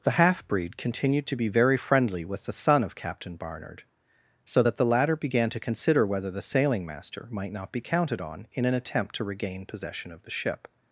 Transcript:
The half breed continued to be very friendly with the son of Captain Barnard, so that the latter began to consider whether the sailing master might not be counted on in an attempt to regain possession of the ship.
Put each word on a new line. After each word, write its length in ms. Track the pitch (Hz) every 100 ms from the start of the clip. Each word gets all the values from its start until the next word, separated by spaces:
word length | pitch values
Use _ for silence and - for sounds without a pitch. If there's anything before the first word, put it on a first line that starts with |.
The 80 | -
half 360 | 120 175 180 -
breed 300 | 101 87 -
continued 500 | 120 - 135 143 143
to 80 |
be 120 | 127 110
very 300 | 110 127 131
friendly 480 | - 135 120 90
with 200 | 85 98
the 80 | -
son 300 | - - 147
of 120 | 104
Captain 400 | - - 85 95
Barnard, 480 | 85 82 80 - - _ _ _ _ _ _
so 180 | - 131
that 160 | 117 -
the 80 |
latter 320 | 120 120 147 156
began 320 | 139 123 113
to 100 | 113
consider 480 | - 113 - 147 104
whether 240 | 98 95
the 100 | 95
sailing 440 | - 135 143 110
master 420 | 85 73 - - 117
might 200 | 107 98
not 220 | 98 95
be 80 | 120
counted 400 | - 170 170 101
on 260 | 80 80 110
in 120 | -
an 100 | 123
attempt 400 | 127 - 123 101 -
to 80 |
regain 420 | 101 101 98 92 92
possession 460 | 101 80 - 90
of 100 | 82
the 80 | -
ship. 380 | - - 73 - _ _